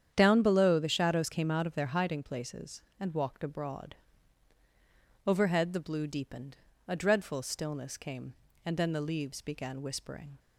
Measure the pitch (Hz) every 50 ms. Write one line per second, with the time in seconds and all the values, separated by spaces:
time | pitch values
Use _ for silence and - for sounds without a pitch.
0 | _ _ _ - 196 196 214 233 214 214 190 190 190 185 170 160 156 156 - -
1 | 175 170 170 165 160 - - - 160 160 160 160 165 165 - 156 143 127 139 180
2 | 185 175 165 147 143 - 139 123 123 - - - - 147 - - _ _ _ _
3 | 196 185 156 160 139 127 - _ - 143 143 151 147 143 135 - - - - _
4 | _ _ _ _ _ _ _ _ _ _ _ _ _ _ _ _ _ _ _ _
5 | _ _ _ _ _ 196 196 180 208 180 175 170 170 175 180 180 147 - 156 151
6 | 151 147 147 143 135 _ - 123 127 139 - _ _ _ _ _ _ - 185 165
7 | 180 196 214 208 185 - 151 135 131 - - - 160 151 151 139 127 131 - -
8 | - 156 135 123 123 131 - _ _ _ _ _ _ - 165 156 170 165 160 151
9 | 147 151 165 156 143 135 - - _ - 147 - 135 127 131 135 139 139 139 -
10 | _ - - - - 143 139 135 _ _ _